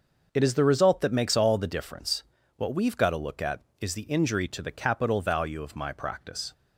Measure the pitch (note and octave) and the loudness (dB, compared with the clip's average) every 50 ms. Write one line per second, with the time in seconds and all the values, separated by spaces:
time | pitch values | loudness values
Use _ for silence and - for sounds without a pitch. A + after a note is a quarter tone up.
0 | _ _ _ _ _ _ _ C#3 C3+ C3 B2 D3 C#3+ C#3 C#3 C3 F#3 F#3+ F3+ - | _ _ _ _ _ _ _ 2 2 2 4 4 4 4 6 6 6 4 6 4
1 | - C3 A#2+ B2 A#2+ - - A#2 G#2+ A2 A2 G2+ G2 E2+ F2 E2 - - - G1+ | 0 0 2 0 0 0 2 4 4 4 4 2 0 -2 -4 -6 -6 -8 -16 -12
2 | - - - - - _ _ _ _ _ _ _ A2+ - B2+ E3+ A3+ B3 - - | -6 -4 -4 -4 -6 _ _ _ _ _ _ _ -4 -4 -2 -2 -2 -2 2 2
3 | A2+ F2 E2 D#2 D2+ D2 - - E2 C#2+ C#2+ - _ _ _ _ G#2+ F#2 E2+ A2 | 2 2 2 -2 -6 -8 -6 -4 -4 -4 -4 -6 _ _ _ _ -8 -6 -6 -8
4 | G#2 - D3 D#3+ E3 B2 G#2+ G2 F2+ F2 - - F2 E2 - - - B2+ A#2 _ | -6 -4 0 0 0 2 0 -2 -2 -4 -6 -8 -10 -10 -10 -2 -2 -2 0 _
5 | B2 A2+ A2 G#2 F2 F#2 E2 D#2+ E2 D#2 D#2 D#2 D2+ D2 - D2+ C#2+ C#2+ C2+ - | 0 0 0 0 0 0 0 0 -2 -4 -4 -8 -10 -10 -8 -8 -8 -8 -8 -8
6 | - C#2 - - _ - - - - - _ _ _ _ _ | -8 -8 -8 -10 _ -12 -12 -10 -10 -12 _ _ _ _ _